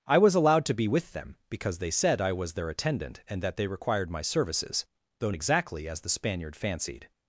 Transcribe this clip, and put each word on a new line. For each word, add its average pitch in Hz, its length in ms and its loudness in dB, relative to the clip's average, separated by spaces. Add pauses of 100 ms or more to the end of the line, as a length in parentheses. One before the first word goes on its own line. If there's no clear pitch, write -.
I 143 100 6
was 190 180 8
allowed 156 300 6
to 139 80 0
be 110 140 2
with 135 260 0
them, 65 240 -10 (120)
because 101 280 -4
they 85 140 -2
said 160 280 2
I 95 140 2
was 90 200 -4
their 82 160 -2
attendant 80 600 -4
and 95 140 -4
that 92 120 -2
they 101 120 -2
required 98 420 -2
my 82 120 -4
services, - 640 -2 (340)
though 107 140 0
exactly 78 540 -2
as 80 140 -6
the - 80 -8
Spaniard 87 460 -4
fancied. 80 540 -6 (200)